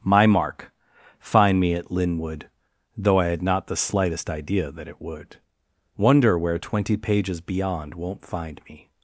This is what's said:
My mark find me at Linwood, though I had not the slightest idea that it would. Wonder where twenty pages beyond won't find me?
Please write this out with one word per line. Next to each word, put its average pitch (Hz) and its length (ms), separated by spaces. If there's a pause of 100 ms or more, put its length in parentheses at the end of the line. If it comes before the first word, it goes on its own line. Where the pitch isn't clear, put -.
My 101 220
mark 87 460 (480)
find 101 400
me 90 140
at 87 180
Linwood, 82 580 (480)
though 98 220
I 90 80
had 85 140
not 92 260
the 92 80
slightest 90 540
idea 78 420
that 78 160
it - 140
would. 80 360 (600)
Wonder 117 400
where 85 200
twenty 104 400
pages 95 460
beyond 90 520
won't 90 320
find 82 420
me? - 220 (140)